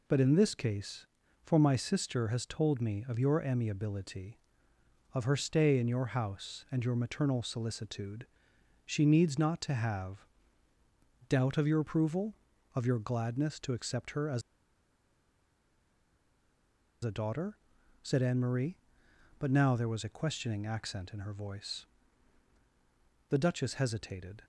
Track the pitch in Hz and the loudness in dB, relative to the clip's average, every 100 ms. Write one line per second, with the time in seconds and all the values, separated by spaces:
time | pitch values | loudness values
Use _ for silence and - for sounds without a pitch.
0 | _ 143 131 156 214 - 117 101 - - | _ 4 6 6 4 2 -4 -4 -8 -14
1 | - _ _ _ - 160 147 131 - 196 | -18 _ _ _ 2 6 6 4 0 -2
2 | - 123 110 120 - - 156 135 117 101 | -2 -2 0 -2 -6 -2 0 2 0 -2
3 | 127 117 135 151 139 123 113 98 107 101 | -4 0 2 2 0 0 0 -2 -4 -6
4 | 92 98 95 - _ _ _ _ _ _ | -8 -12 -12 -16 _ _ _ _ _ _
5 | _ 131 120 139 - 160 156 135 120 123 | _ -4 0 -2 0 4 4 4 2 0
6 | 123 131 107 98 - - - 131 120 120 | -2 -2 -4 -6 -12 -14 -6 -2 0 0
7 | 120 - 147 127 - 120 113 - 110 - | -2 0 0 0 -2 -6 -6 -6 -10 -8
8 | 101 107 - _ _ _ _ _ - - | -8 -10 -16 _ _ _ _ _ -6 4
9 | 147 156 175 131 156 170 - 127 113 101 | 6 6 6 2 0 -2 -4 0 0 -2
10 | 92 98 - _ _ _ _ _ _ _ | -6 -10 -18 _ _ _ _ _ _ _
11 | _ _ - 135 131 151 147 156 147 160 | _ _ 0 2 4 2 2 2 2 0
12 | 156 180 214 - _ _ _ 135 120 120 | 2 0 -4 -8 _ _ _ -2 0 0
13 | 107 120 113 120 151 - - 120 - 123 | 0 -2 -2 -2 -2 -4 -6 -4 -4 -6
14 | - 147 151 123 - _ _ _ _ _ | -4 -4 -2 -4 -6 _ _ _ _ _
15 | _ _ _ _ _ _ _ _ _ _ | _ _ _ _ _ _ _ _ _ _
16 | _ _ _ _ _ _ _ _ _ _ | _ _ _ _ _ _ _ _ _ _
17 | 120 101 107 135 190 - _ _ _ _ | -8 -4 -4 -4 -6 -8 _ _ _ _
18 | - 139 123 127 123 123 139 - _ _ | -2 2 2 2 2 0 -2 -6 _ _
19 | _ _ - - 143 139 139 120 117 113 | _ _ -20 -6 2 6 6 4 0 -2
20 | 110 - 160 - 120 104 104 110 - 101 | -6 -4 -4 -2 -4 -4 -4 -6 -6 -8
21 | 92 104 104 101 101 98 - - - _ | -8 -8 -8 -8 -8 -8 -10 -12 -12 _
22 | _ _ _ _ _ _ _ _ _ _ | _ _ _ _ _ _ _ _ _ _
23 | _ _ _ 143 170 - 127 - 131 107 | _ _ _ 2 2 0 -6 -2 -2 -2
24 | - 95 90 107 | -8 -12 -12 -14